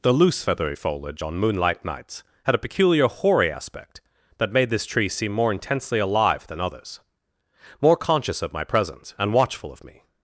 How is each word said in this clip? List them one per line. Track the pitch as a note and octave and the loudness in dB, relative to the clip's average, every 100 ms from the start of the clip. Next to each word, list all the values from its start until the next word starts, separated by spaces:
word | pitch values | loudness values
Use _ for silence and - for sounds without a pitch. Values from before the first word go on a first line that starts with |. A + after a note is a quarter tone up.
The | B2+ | 2
loose | B2+ F3+ - | 4 4 2
feathery | - F2 D#2 | -4 -2 -2
foliage | C#2+ E2 D2 C#2+ D2+ | -2 -4 -4 -8 -6
on | D#2+ E2+ | -6 0
moonlight | G#2+ G2 F2 F2 | 0 2 0 0
nights | F2+ C#2+ - - _ _ | -6 -10 -12 -20 _ _
had | - B2+ | -2 -2
a | |
peculiar | B2 - F#3+ D#3+ B2+ | -2 2 4 4 2
hoary | - G3 E3 E2+ | 2 2 4 2
aspect | D2 - - - - _ _ _ _ | -2 -12 -14 -16 -20 _ _ _ _
that | A2 | 0
made | A#2+ B2 | 2 2
this | A2 | -2
tree | - A#2+ G2 | -2 -2 -2
seem | - G#2+ | -2 -4
more | G#2 A#2 | 0 0
intensely | G2 - C#3 - A2+ | -2 -4 -6 -2 -2
alive | G2 G#2+ G#2+ C#2+ | 0 2 2 0
than | - D#2+ | -6 -6
others, | F2+ - - - _ _ _ _ _ _ - - | -6 -6 -18 -20 _ _ _ _ _ _ -20 2
more | D3 E3+ | 4 4
conscious | - D#3 G#2+ F2 | 2 0 0 -6
of | E2 | -6
my | D#2 | -6
presence | D2+ A2+ F2 B1 - - | 0 0 0 -8 -20 -4
and | G#2 | 2
watchful | A#2 B2+ - D2+ | 2 2 -2 -12
of | B1+ | -14
me. | C2+ - _ _ | -20 -20 _ _